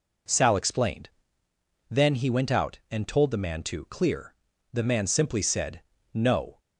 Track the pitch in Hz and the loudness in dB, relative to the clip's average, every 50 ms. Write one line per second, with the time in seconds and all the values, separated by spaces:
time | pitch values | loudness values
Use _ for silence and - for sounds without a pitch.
0 | _ _ _ _ _ - - - 139 120 107 92 - - - 127 120 95 64 - | _ _ _ _ _ -4 2 4 4 4 4 2 0 -2 -2 0 -2 -2 -4 -8
1 | 80 - _ _ _ _ _ _ _ _ _ _ _ _ _ _ _ _ 120 131 | -16 -20 _ _ _ _ _ _ _ _ _ _ _ _ _ _ _ _ 0 2
2 | 143 147 143 120 131 131 117 127 135 - 131 107 80 69 - - _ _ 113 107 | 2 4 2 0 0 0 0 0 0 2 2 0 0 -2 -6 -16 _ _ -6 -6
3 | 104 - - 143 147 139 123 104 95 85 80 80 80 - - 78 69 _ - - | -6 0 2 2 2 4 2 -2 -2 -4 -4 -6 -6 -6 -8 -8 -10 _ -4 -2
4 | 185 151 87 69 67 - _ _ _ _ _ _ _ _ - 120 110 123 123 110 | 0 0 0 -2 -8 -18 _ _ _ _ _ _ _ _ -4 -2 0 0 0 0
5 | 101 95 - - 156 - - 107 - - - 92 78 73 85 - _ _ _ _ | 0 0 0 0 0 0 0 -2 -2 0 -2 -2 -4 -6 -8 -14 _ _ _ _
6 | _ _ - 113 113 127 117 82 65 76 - _ _ _ _ | _ _ -4 0 2 2 2 2 -2 -6 -14 _ _ _ _